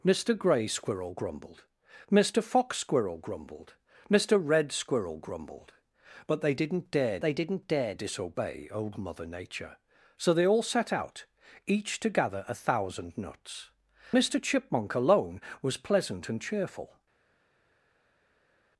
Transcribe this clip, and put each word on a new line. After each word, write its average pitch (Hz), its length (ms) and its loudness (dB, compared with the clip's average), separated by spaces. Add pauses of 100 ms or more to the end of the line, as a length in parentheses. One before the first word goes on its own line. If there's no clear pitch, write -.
"Mister 190 300 4
Gray 160 340 4
Squirrel 90 460 -4
grumbled. 80 540 -8 (420)
Mister 202 320 6
Fox - 380 0
Squirrel 98 400 0
grumbled. 78 560 -12 (340)
Mister 202 300 4
Red 151 320 2
Squirrel 90 460 -2
grumbled. 78 560 -12 (520)
But 156 160 -2
they 147 140 2
didn't 156 360 -2
dare 120 300 2
they 151 140 2
didn't 170 340 -4
dare 127 260 0
disobey 87 760 -6
old 107 280 -6
Mother 85 280 -8
Nature, 85 520 -12 (400)
so 175 160 2
they 170 120 4
all 220 180 4
set - 280 -2
out, 107 340 -6 (400)
each 202 360 -2
to 226 80 0
gather 104 380 0
a 117 60 -4
thousand 95 640 -2
nuts. - 520 -12 (440)
Mister 254 240 4
Chipmunk 139 560 -2
alone 123 460 4 (200)
was 131 160 0
pleasant 95 520 0
and 113 120 -2
cheerful. - 600 -6 (1800)